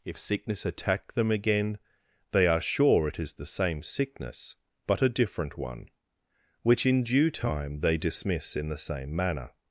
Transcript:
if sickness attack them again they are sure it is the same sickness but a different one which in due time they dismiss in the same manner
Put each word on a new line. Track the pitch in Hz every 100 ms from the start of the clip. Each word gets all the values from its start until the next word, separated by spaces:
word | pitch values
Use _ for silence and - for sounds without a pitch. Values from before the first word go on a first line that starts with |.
if | - 80
sickness | - 104 - 101
attack | - - - 98 -
them | - 110
again | 107 107 104 104 104 _ _ _ _ _
they | 98 87
are | 82
sure | - - 143 98 78
it | 78
is | 80
the | -
same | - - 92 76
sickness | - - 139 - 62 - - - _ _ -
but | 98
a | 131
different | 120 113 - 73 -
one | 64 58 50 _ _ _ _ _ _ _
which | 113 123
in | 131 131
due | 117 127 160
time | - 98 76 71 73
they | 82 82
dismiss | 85 - 98 85 -
in | - 76
the | 73
same | - 71 67
manner | 80 92 76 62 _ _